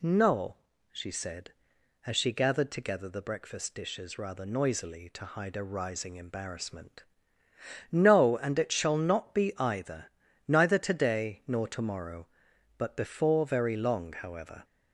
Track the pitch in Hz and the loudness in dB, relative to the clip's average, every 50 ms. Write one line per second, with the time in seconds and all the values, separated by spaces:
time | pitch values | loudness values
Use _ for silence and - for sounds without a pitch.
0 | - 165 180 202 226 208 139 101 92 - - _ _ _ _ _ _ _ _ - | 2 4 4 6 6 4 4 2 -2 -6 -10 _ _ _ _ _ _ _ _ -10
1 | - 98 87 - - 90 82 87 92 - _ _ _ _ _ _ _ _ _ _ | -10 -8 -6 -6 -6 -8 -8 -10 -14 -18 _ _ _ _ _ _ _ _ _ _
2 | _ 123 110 - - 131 110 - 131 135 131 151 143 135 - - - - 98 92 | _ -4 -2 0 0 0 2 2 2 2 4 2 0 -2 -4 -8 -6 -6 -6 -6
3 | 95 95 90 104 95 - 107 98 - - - 95 - - _ - 92 - - - | -8 -8 -10 -8 -6 -6 -8 -8 -10 -14 -10 -8 -10 -8 _ -10 -10 -10 -10 -10
4 | 95 87 - - 107 95 92 92 95 98 110 131 143 135 117 - - 85 82 85 | -10 -12 -10 -8 -8 -8 -8 -8 -8 -4 -2 0 0 2 0 -2 -6 -8 -12 -14
5 | 87 87 _ - 101 95 - 107 101 98 90 104 101 95 98 98 90 92 92 - | -16 -16 _ -14 -14 -10 -8 -8 -8 -6 -6 -6 -6 -4 -4 -4 -4 -4 -6 -8
6 | - 92 90 90 87 87 - 95 98 95 90 85 - - - 85 82 85 _ - | -8 -8 -10 -12 -12 -10 -10 -8 -8 -8 -8 -8 -10 -10 -10 -14 -16 -18 _ -20
7 | - _ _ _ _ _ _ _ _ _ _ - - - - - - - - 165 | -20 _ _ _ _ _ _ _ _ _ _ -20 -18 -16 -16 -16 -10 -2 2 8
8 | 185 208 214 185 139 117 120 117 135 143 143 151 165 - - - - 156 151 156 | 8 10 10 10 8 6 4 2 0 0 0 0 0 0 0 0 2 2 2 2
9 | 160 170 190 233 - - _ 208 202 196 - - 131 120 107 98 87 - 80 78 | 2 2 2 2 0 -2 _ 0 0 0 0 -2 -2 -2 -2 -4 -6 -10 -12 -12
10 | - - _ _ _ _ _ _ _ - 147 156 170 165 202 190 - - 185 151 | -14 -18 _ _ _ _ _ _ _ 4 6 6 6 6 4 2 2 -2 0 2
11 | 143 120 110 110 110 110 98 - _ - 123 117 113 - - - 117 107 101 95 | 2 2 2 0 -2 -4 -6 -10 _ -2 -2 -2 -2 -2 -4 -4 -4 -4 -4 -6
12 | 87 85 85 85 82 _ _ _ _ _ _ _ _ _ _ _ 120 113 _ - | -6 -8 -10 -12 -14 _ _ _ _ _ _ _ _ _ _ _ -6 -4 _ -4
13 | 117 - - - 160 156 156 156 156 139 135 123 120 117 110 107 110 120 120 95 | -4 -4 -2 2 4 4 4 4 2 2 0 2 2 2 0 0 0 0 0 0
14 | 87 82 - - - 90 87 85 80 - - - - _ _ _ _ _ | -4 -8 -12 -12 -12 -10 -10 -12 -12 -12 -14 -18 -18 _ _ _ _ _